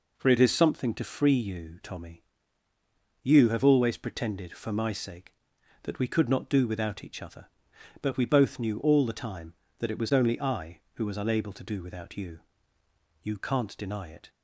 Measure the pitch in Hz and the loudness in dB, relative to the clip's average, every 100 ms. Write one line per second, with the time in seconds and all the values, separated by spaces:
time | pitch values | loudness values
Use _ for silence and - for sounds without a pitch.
0 | _ _ 135 120 123 - 160 - 123 104 | _ _ 2 6 4 6 2 2 -4 -4
1 | 113 - 147 135 104 90 82 85 - 90 | -8 0 2 2 0 -6 -10 -14 -12 -10
2 | 85 85 _ _ _ _ _ _ _ _ | -12 -16 _ _ _ _ _ _ _ _
3 | _ _ 127 147 117 110 139 131 123 - | _ _ 6 8 8 6 6 6 4 0
4 | 120 - 113 98 87 - - 104 110 104 | -10 -4 -4 -4 -10 -10 -4 -2 -2 -6
5 | - 87 - _ _ _ _ _ - - | -10 -14 -20 _ _ _ _ _ -10 -6
6 | 127 - 120 131 - 139 117 110 107 98 | -2 0 2 0 2 0 2 -2 -4 -6
7 | - - 85 - - _ _ _ - - | -14 -14 -14 -16 -20 _ _ _ -20 -6
8 | 139 127 120 147 139 - 113 107 151 151 | -4 -2 4 4 4 2 -4 0 2 4
9 | 120 - 117 92 82 _ _ _ 113 104 | 2 -4 -8 -8 -12 _ _ _ -6 -4
10 | 113 135 120 120 139 107 80 85 _ - | 0 2 2 0 -4 -4 -8 -16 _ -6
11 | 104 101 107 110 101 92 98 101 87 90 | -4 -2 0 -2 -2 -12 -8 -8 -6 -12
12 | 87 - 92 80 _ _ _ _ _ _ | -10 -10 -10 -12 _ _ _ _ _ _
13 | _ _ 107 107 - 135 107 - 98 104 | _ _ -8 -6 -4 -4 -4 -8 -8 -8
14 | 82 80 - _ | -10 -16 -20 _